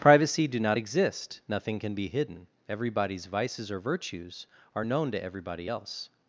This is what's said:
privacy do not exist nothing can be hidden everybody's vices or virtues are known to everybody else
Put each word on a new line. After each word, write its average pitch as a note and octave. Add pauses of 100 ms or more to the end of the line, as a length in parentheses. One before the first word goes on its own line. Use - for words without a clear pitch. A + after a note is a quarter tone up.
privacy D3
do B2
not A2
exist A#2+
nothing G#2+
can G#2+
be G2+
hidden F#2+ (220)
everybody's G2+
vices G#2
or G2
virtues F#2+ (260)
are G#2+
known C3+
to F#2+
everybody F2+
else G#2 (200)